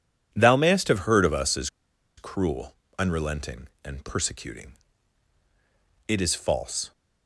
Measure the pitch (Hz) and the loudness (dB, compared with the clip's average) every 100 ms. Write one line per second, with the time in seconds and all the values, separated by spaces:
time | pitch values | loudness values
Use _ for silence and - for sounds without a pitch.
0 | _ _ _ 104 117 131 160 190 - 117 | _ _ _ 4 6 6 4 2 2 0
1 | - 110 85 73 67 - 65 _ _ _ | 4 4 4 2 -2 -4 -6 _ _ _
2 | _ - - - 90 62 57 _ _ - | _ -20 -10 -2 -2 -2 -10 _ _ -4
3 | 95 82 76 73 - 62 - _ 73 69 | -2 0 -2 -4 -8 -12 -18 _ -12 -12
4 | - 101 - - 58 55 - - _ _ | -6 -4 -4 -6 -14 -14 -18 -20 _ _
5 | _ _ _ _ _ _ _ _ _ _ | _ _ _ _ _ _ _ _ _ _
6 | - 107 87 - - 67 60 - - _ | -4 -2 0 -2 -2 -2 -4 -10 -10 _
7 | _ _ | _ _